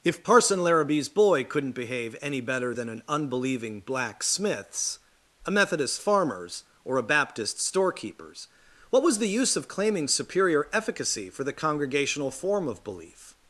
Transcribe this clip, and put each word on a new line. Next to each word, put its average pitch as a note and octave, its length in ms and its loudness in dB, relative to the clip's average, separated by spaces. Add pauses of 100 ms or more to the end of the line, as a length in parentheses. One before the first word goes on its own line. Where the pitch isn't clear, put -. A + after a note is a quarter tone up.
If - 220 -2
Parson G3 380 6
Larrabee's D3+ 480 2
boy F#3+ 340 4
couldn't C3+ 300 -2
behave A#2 480 -6
any C#3+ 180 -4
better B2 340 -2
than A#2 200 -6
an A2+ 180 -10
unbelieving B2+ 720 -2
black B2 420 -4
smith's, - 760 -4 (480)
a E3+ 40 -2
Methodist F#3 520 2
farmer's, C3 640 0 (200)
or C3 140 0
a B2 40 2
Baptist C3 600 -2
storekeeper's, A2+ 840 -4 (420)
what C4+ 120 6
was C#4 180 4
the A3+ 80 2
use G#3+ 280 2
of D3+ 120 -4
claiming G3+ 380 0
superior E3 640 2
efficacy G#3+ 600 -4
for C3+ 140 -8
the C#3 100 -4
Congregational C#3+ 760 -2
form F#3+ 380 -2
of G#2+ 160 -8
belief? F2 520 -14 (140)